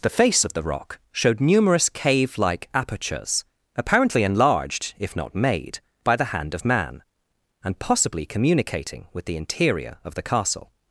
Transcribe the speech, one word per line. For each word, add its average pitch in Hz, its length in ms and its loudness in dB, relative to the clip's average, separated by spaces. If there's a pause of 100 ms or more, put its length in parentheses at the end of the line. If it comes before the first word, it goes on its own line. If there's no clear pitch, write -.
The 110 80 0
face 226 340 4
of 95 100 -2
the 80 100 -4
rock 73 360 -6 (120)
showed 117 280 2
numerous 175 480 4
cave 131 520 0
like 90 340 0
apertures, - 720 -4 (300)
apparently 214 480 2
enlarged, 98 720 0
if - 180 -6
not 78 200 -6
made, 104 440 -2 (240)
by 117 120 4
the 131 100 -2
hand 78 300 -6
of 87 100 -10
man, 90 380 0 (600)
and 92 140 -4
possibly - 480 0
communicating 107 880 -2
with 90 120 -8
the 85 120 -4
interior 78 680 -2
of 87 120 -12
the - 80 -6
castle. - 480 -4 (180)